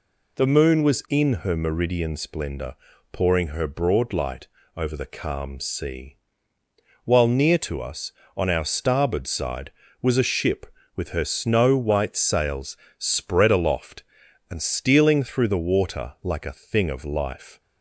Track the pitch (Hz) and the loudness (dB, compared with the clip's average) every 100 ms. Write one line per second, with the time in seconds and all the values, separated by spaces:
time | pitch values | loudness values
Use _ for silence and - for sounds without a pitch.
0 | _ _ _ - 135 147 160 160 147 135 | _ _ _ -2 4 6 6 4 2 0
1 | - 143 147 98 101 82 80 80 85 87 | -2 0 2 0 -2 -2 -2 -2 -2 -2
2 | 80 78 - 80 71 69 65 - _ _ | -4 -6 -8 -8 -6 -6 -10 -12 _ _
3 | _ - 90 90 82 76 78 71 85 104 | _ 0 2 4 0 -2 -4 0 2 2
4 | 120 85 69 65 - _ _ - 78 73 | 2 -2 -4 -6 -16 _ _ -6 -6 -6
5 | 69 - 80 71 69 67 - - 71 65 | -10 -8 -6 -6 -6 -8 -8 -6 -8 -10
6 | 67 _ _ _ _ _ _ _ _ _ | -14 _ _ _ _ _ _ _ _ _
7 | - 123 117 123 151 170 - 71 62 - | 2 4 4 4 2 2 0 -6 -8 -10
8 | - _ _ - 92 82 78 - 127 131 | -14 _ _ -4 0 0 -2 -2 0 2
9 | 139 80 67 - 65 64 67 _ _ _ | 0 -2 -4 -6 -6 -6 -10 _ _ _
10 | 127 123 120 - 123 - - _ _ - | 2 2 0 0 -2 -2 -10 _ _ -8
11 | 85 85 76 - 113 113 127 135 113 104 | -4 -4 -2 -4 0 4 4 2 2 2
12 | 107 - - 87 76 69 67 - - _ | 0 -2 -2 0 -2 -4 -10 -16 -20 _
13 | - - - 90 107 95 82 65 - - | -6 -4 0 4 4 4 2 -2 -6 -20
14 | _ _ _ _ _ 82 - - - 139 | _ _ _ _ _ -8 -6 -4 4 6
15 | 151 151 131 - 113 95 85 95 92 - | 6 4 0 -2 0 0 2 0 0 -4
16 | 60 - 92 78 71 - _ 110 87 67 | -10 -8 -6 -6 -6 -14 _ 0 0 -4
17 | 73 73 69 - - - _ _ | -4 -4 -4 -8 -18 -20 _ _